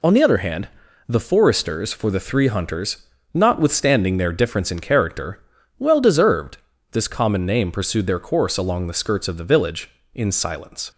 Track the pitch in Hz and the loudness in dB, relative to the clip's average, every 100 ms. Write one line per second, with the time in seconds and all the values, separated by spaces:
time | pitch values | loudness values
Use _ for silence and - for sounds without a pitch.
0 | 165 220 294 110 92 82 - - _ _ | 4 4 6 4 0 -6 -8 -14 _ _
1 | - 117 - 190 190 101 - 80 101 - | -2 -2 2 4 4 4 -2 -6 -6 -4
2 | 110 95 - 139 135 107 85 82 98 - | -2 -2 -2 0 2 0 -4 -6 -6 -10
3 | _ _ _ 165 220 - 151 - 139 131 | _ _ _ 2 2 2 0 2 2 2
4 | 92 92 87 85 117 104 90 85 - 143 | 2 0 -2 0 0 0 -4 -8 0 0
5 | 82 - 71 95 _ _ _ _ 285 302 | 0 -6 -10 -12 _ _ _ _ 0 4
6 | 247 151 202 82 69 - _ _ _ 113 | 4 4 2 0 -4 -18 _ _ _ -6
7 | - - 113 98 90 117 92 - 92 110 | -4 -2 0 0 0 -2 -2 -4 -2 -2
8 | 92 90 - 165 101 - 92 90 87 - | -2 -4 -2 -2 0 -2 -2 -2 -4 -6
9 | - 101 - 85 85 147 82 80 - _ | -4 -4 -4 -8 0 2 2 -6 -14 _
10 | _ - 104 - 87 76 - - - | _ -4 -4 -2 -4 -8 -12 -14 -14